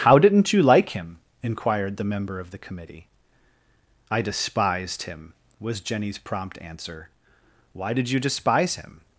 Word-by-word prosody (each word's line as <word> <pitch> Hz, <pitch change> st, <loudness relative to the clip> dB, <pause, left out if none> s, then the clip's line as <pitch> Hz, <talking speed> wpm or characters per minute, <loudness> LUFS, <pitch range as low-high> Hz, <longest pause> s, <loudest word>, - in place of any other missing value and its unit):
"How 135 Hz, -, +9 dB
didn't 200 Hz, +3 st, +6 dB
you 205 Hz, -4 st, +5 dB
like 125 Hz, -1 st, +7 dB
him?" 85 Hz, -4 st, -10 dB, 0.2 s
inquired 105 Hz, -4 st, -2 dB
the 110 Hz, -, -5 dB
member 100 Hz, -2 st, -5 dB
of 90 Hz, -1 st, -12 dB
the 100 Hz, -, -14 dB
Committee. 85 Hz, -3 st, -15 dB, 1.0 s
"I -, -, 0 dB
despised 90 Hz, 0 st, -2 dB
him," 80 Hz, -2 st, -14 dB, 0.3 s
was 115 Hz, -1 st, -6 dB
Jenny's 105 Hz, 0 st, -5 dB
prompt 95 Hz, -4 st, -9 dB
answer. 80 Hz, -1 st, -13 dB, 0.6 s
"Why -, -, -6 dB
did 125 Hz, 0 st, -1 dB
you 135 Hz, -, +2 dB
despise 140 Hz, +6 st, +1 dB
him?" -, -, -18 dB
100 Hz, 150 wpm, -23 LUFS, 90-125 Hz, 1.0 s, How